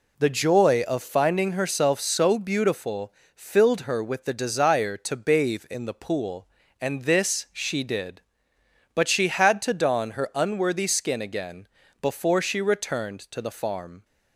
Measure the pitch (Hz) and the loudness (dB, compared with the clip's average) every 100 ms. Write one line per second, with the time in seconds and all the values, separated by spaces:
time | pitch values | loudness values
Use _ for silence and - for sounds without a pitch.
0 | _ _ 147 127 156 185 185 120 - 127 | _ _ 0 2 4 6 6 4 0 -4
1 | - 139 151 185 190 185 185 - 147 139 | 0 2 2 2 -2 -2 -4 0 0 0
2 | - - 170 220 190 202 214 - 120 101 | -2 2 2 2 0 0 0 0 -6 -8
3 | 101 _ _ _ - 196 226 240 - 117 | -10 _ _ _ 0 6 6 4 -2 -4
4 | 110 127 - 120 123 120 147 147 104 101 | -2 -4 -4 -4 -4 2 2 4 0 -4
5 | - 127 110 156 135 107 - 123 117 - | -8 -4 2 2 2 -2 -6 -8 -8 -10
6 | - 160 104 90 - _ _ _ 131 139 | -4 -2 -2 -8 -14 _ _ _ -6 -4
7 | 123 170 196 - - - - 147 131 110 | 2 2 2 -4 -6 -8 -6 -4 -4 -4
8 | 90 90 _ _ _ _ _ _ _ - | -6 -14 _ _ _ _ _ _ _ -2
9 | 170 - 185 - 190 214 - 185 151 123 | 0 2 0 4 4 4 -2 0 0 0
10 | 113 107 135 139 175 208 180 175 196 - | -2 -6 -4 -2 -2 0 -2 -2 -2 -2
11 | - 123 104 101 92 87 98 _ _ _ | -2 -4 -6 -8 -8 -14 -20 _ _ _
12 | 139 - 170 180 - 202 196 202 - 127 | -4 -2 2 2 0 -2 0 -2 -2 -4
13 | 104 98 - - 110 - 110 95 87 90 | -6 -10 -12 -8 -8 -6 -6 -4 -10 -18
14 | _ _ _ | _ _ _